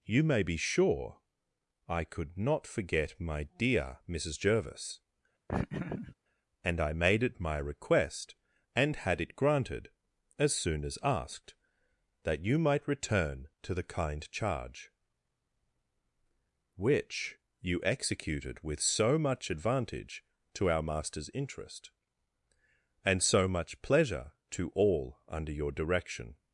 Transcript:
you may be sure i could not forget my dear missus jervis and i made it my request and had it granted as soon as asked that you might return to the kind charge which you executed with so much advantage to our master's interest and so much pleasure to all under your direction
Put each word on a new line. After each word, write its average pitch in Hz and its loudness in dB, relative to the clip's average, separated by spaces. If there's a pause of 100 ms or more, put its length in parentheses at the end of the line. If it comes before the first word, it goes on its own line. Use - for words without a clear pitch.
you 117 4
may 139 4
be 82 0
sure 78 0 (680)
i 85 0
could 82 -8
not 127 0
forget 82 -2
my 78 -4 (140)
dear 90 0
missus 82 -6
jervis - 0 (1600)
and 85 0
i 78 0
made 92 4
it - -2
my 78 -2
request 73 0 (400)
and 143 2
had 87 0
it - -6
granted 135 0 (480)
as 147 4
soon 78 0
as 71 -6
asked 110 -2 (720)
that 80 0
you 123 2
might 147 2
return 78 0 (140)
to 95 -4
the 87 -2
kind 76 -4
charge 65 -6 (1900)
which - 0 (220)
you 90 0
executed 76 -4
with 76 -4
so 120 2
much 139 -2
advantage 110 -2 (300)
to 92 2
our 80 4
master's 76 -4
interest - -10 (1120)
and 92 4
so 98 6
much 90 -2
pleasure 113 2 (180)
to 87 -4
all 82 2 (100)
under 78 -4
your 73 -2
direction 78 -2 (200)